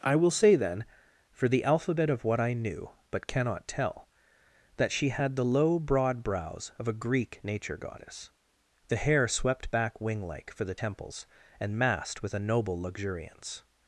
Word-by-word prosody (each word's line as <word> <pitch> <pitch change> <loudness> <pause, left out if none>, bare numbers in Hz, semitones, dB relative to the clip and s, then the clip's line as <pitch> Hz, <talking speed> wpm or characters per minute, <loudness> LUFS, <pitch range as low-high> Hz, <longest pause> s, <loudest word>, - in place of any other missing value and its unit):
I 135 +1 +4
will 175 +3 +6
say 210 +4 +9
then, 95 +7 -2 0.5
for 125 - +1
the 125 0 +3
alphabet 160 +2 +3
of 130 -4 0
what 115 0 +2
I 120 +1 +1
knew 115 -3 -5 0.2
but - - -5
cannot 120 -6 -2
tell, - - -4 0.7
that - - +2
she 145 - +2
had 135 +1 -1
the 130 -2 +1
low 150 +7 +4
broad 130 -5 +1
brows 90 -6 -5
of 125 - -7
a 115 - +1
Greek 120 +1 -2
Nature 105 +1 -5
Goddess, - - -13 0.6
the - - +1
hair 145 -4 +4
swept 130 +3 0
back 115 -1 -1
wing 110 -3 -3
like 80 -5 -11
for - - -5
the 95 - -6
temples 105 0 -8 0.3
and 105 +1 -4
massed 125 -2 +1
with 100 - -5
a 105 - -2
noble 105 -4 0
luxuriance. 90 -2 -7
120 Hz, 175 wpm, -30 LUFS, 105-135 Hz, 0.7 s, say